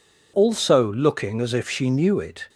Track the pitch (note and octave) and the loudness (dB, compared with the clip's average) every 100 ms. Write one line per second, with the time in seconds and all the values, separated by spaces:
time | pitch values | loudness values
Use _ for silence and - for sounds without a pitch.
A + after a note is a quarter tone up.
0 | _ _ _ G3+ A3+ A3 - C#3+ A2 G#2+ | _ _ _ 0 2 0 4 4 4 0
1 | D3 - G2+ A2+ A#2+ B2 - - B2+ C3 | 0 0 -6 -4 -2 -4 -4 -4 -2 0
2 | F3+ F#3 D#2+ - - | 0 0 -6 -14 -18